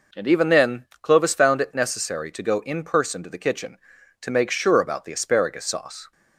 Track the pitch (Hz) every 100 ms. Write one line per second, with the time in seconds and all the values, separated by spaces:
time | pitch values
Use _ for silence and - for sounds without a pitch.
0 | _ - 107 165 160 160 123 120 _ _
1 | - 156 156 - 135 135 139 131 123 117
2 | - 85 78 - 104 104 - 165 160 160
3 | 131 95 85 - 139 - - - _ -
4 | _ _ - 123 120 - 196 143 82 69
5 | - 76 - 117 85 71 - - - -
6 | - _ _